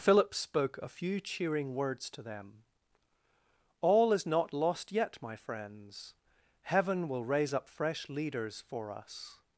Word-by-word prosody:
Philip 200 0 +7
spoke 135 -1 0
a - - -9
few 190 +2 -3
cheering 155 -8 -2
words 135 -2 -2
to - - -13
them. 105 -1 -12 1.2
"All 220 +6 +7
is 200 - +1
not 165 0 +2
lost 160 +6 0
yet, 220 +2 -1
my 115 -1 -8
friends. 105 -2 -11 0.5
Heaven 185 0 +2
will 130 -4 -3
raise 140 +3 +1
up 135 - -2
fresh 155 -1 -3
leaders 140 -7 -4
for 110 -5 -8
us. - - -12
145 Hz, 145 wpm, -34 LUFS, 115-175 Hz, 1.2 s, Philip